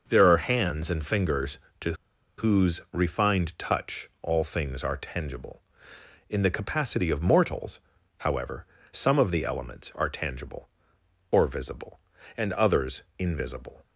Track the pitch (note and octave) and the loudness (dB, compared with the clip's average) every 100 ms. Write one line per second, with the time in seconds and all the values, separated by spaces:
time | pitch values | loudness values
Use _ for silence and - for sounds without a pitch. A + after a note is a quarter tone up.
0 | _ A2 F#2 E2+ - B2 F2+ D2+ D#2 E2 | _ 6 8 6 2 0 0 -2 -2 -2
1 | - G#2+ E2+ C#2+ C2+ - _ _ E2+ E2 | -2 0 0 -2 -4 -8 _ _ -6 -6
2 | _ _ _ - A2 G2 F#2 E2 - F2 | _ _ _ -4 2 4 4 0 -6 -2
3 | F2 - G#2 G2 E2 - - F#2 - - | 0 2 2 2 0 -6 -2 -2 -2 -10
4 | - _ - E2 D#2 E2 C#2+ B1+ C#2 C#2 | -10 _ -2 0 0 -4 -4 -4 -4 -6
5 | - F2 D2+ B1 - - _ _ - - | -8 -8 -8 -10 -12 -18 _ _ -20 -20
6 | - - _ G#2 G2 - - D#3 C#3 A#2 | -20 -20 _ 0 0 0 -4 -2 0 0
7 | E2+ D2 E2+ D#3+ F3 - - - _ _ | 0 0 4 4 4 -4 -8 -12 _ _
8 | _ _ - C2+ B1 - - _ - - | _ _ -4 -2 -4 -10 -14 _ -6 2
9 | C3+ D3 G#2 E2+ B1+ C2+ A#1+ - - - | 4 4 2 0 -2 -4 -8 -8 -8 -2
10 | D2+ - D2+ B1+ C2 - - _ _ _ | -4 -2 -8 -8 -12 -14 -16 _ _ _
11 | _ _ _ G2 D2+ C#2 C2 B1+ - - | _ _ _ 4 4 0 -8 -8 -14 -16
12 | _ _ - - G#2+ F#2+ G#2+ D#2+ C2 - | _ _ -16 -6 -4 2 4 4 0 -8
13 | - - F2+ D2+ C2 B1+ A#1+ - _ | -10 -6 -4 -2 -6 -8 -14 -18 _